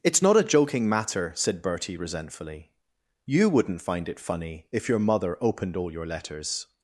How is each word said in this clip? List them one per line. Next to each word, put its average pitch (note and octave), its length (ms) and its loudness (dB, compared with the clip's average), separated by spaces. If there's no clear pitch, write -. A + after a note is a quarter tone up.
"It's - 180 4
not G3 140 6
a G#3+ 80 6
joking C#3 460 4
matter," G#2 460 0
said F#2+ 260 -2
Bertie F2+ 340 -4
resentfully: D#2+ 760 -10
"you F#3+ 240 4
wouldn't G#2 320 2
find F2 260 -4
it F2 100 -8
funny E2 540 -8
if A2+ 160 -4
your A2+ 120 2
mother G#2 420 2
opened G#2 340 -2
all F2+ 160 -4
your E2 140 -8
letters." D#2 640 -8